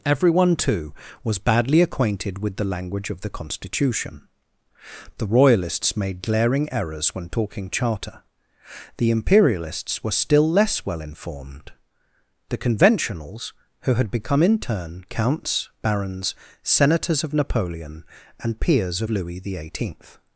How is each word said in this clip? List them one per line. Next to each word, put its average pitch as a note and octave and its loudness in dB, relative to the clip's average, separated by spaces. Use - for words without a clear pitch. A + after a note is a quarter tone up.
Everyone, F3 4
too, E2 -2
was G#2+ 0
badly A#2+ 4
acquainted G#2 0
with G2+ -4
the G#2 -4
language G2 -4
of F2 -6
the G#2 -6
Constitution: - -4
the A2 -2
Royalists A2+ 4
made G2 -4
glaring A#2+ 0
errors D#2+ -4
when F2 -8
talking G2+ -4
Charter; - -4
the A#2 2
Imperialists A2+ 2
were G#2+ -2
still D3+ 4
less G3+ 0
well E2+ -4
informed; C#2+ -12
the A#2 -2
Conventionals, A2 0
who C3 2
had A2+ 2
become, C#3 0
in G#3+ 4
turn, F2+ -6
counts, - -2
barons, G2 -2
senators D3+ 2
of D3 -6
Napoleon E2+ -4
and A#2 -4
peers F#2+ 2
of A2 -2
Louis F2+ -2
the F#2 -6
Eighteenth. - -8